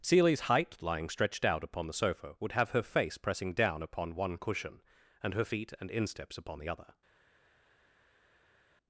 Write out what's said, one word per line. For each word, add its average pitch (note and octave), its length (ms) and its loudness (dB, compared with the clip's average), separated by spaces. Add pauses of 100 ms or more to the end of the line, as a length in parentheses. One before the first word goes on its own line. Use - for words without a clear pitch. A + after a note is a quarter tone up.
Celie's E3+ 380 6
height - 400 2
lying E2 280 -2
stretched - 360 0
out E2 180 2
upon E2+ 240 -6
the D#2+ 60 -6
sofa E2 460 0
would G#2+ 140 -4
have A#2+ 180 2
her A#2 120 2
face - 360 -2
pressing F#2 340 -2
down E2+ 300 2
upon E2+ 320 -6
one F2 220 -2
cushion D#2+ 440 -6 (400)
and G2+ 140 -4
her A2+ 100 0
feet A2 380 -4
and F#2+ 100 -10
insteps - 480 -4
upon D#2+ 220 -10
the D2+ 100 -6
other. - 280 -8 (1900)